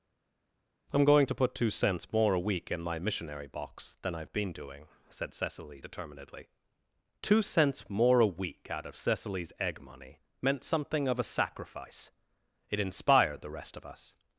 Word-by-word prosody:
"I'm 145 0 +5
going 145 -1 +7
to - - -3
put 125 -1 +1
two 115 - +1
cents 95 -3 0
more 110 -2 +4
a 90 - +2
week 95 -2 -3
in 85 - -2
my 85 -1 -4
missionary 80 -7 -4
box - - -7
than 95 -3 -3
I've 80 -1 -9
been 100 -4 -2
doing," 70 -3 -12 0.2
said - - -5
Cecily 75 -4 -5
determinedly. 70 -2 -12 0.7
Two 215 +2 +5
cents 155 -9 +3
more 120 +4 +5
a 115 - +7
week 95 -1 -6
out - - -5
of - - -11
Cecily's 90 -4 -1
egg - - -2
money, 65 +2 -18 0.2
meant 135 0 +1
something 150 -3 0
of 125 0 0
a 120 - +2
sacrifice. - - -4 0.6
It 105 - -2
inspired 95 - +4
the - - -10
rest 80 0 -8
of - - -16
us. - - -10
95 Hz, 170 wpm, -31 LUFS, 80-125 Hz, 0.7 s, going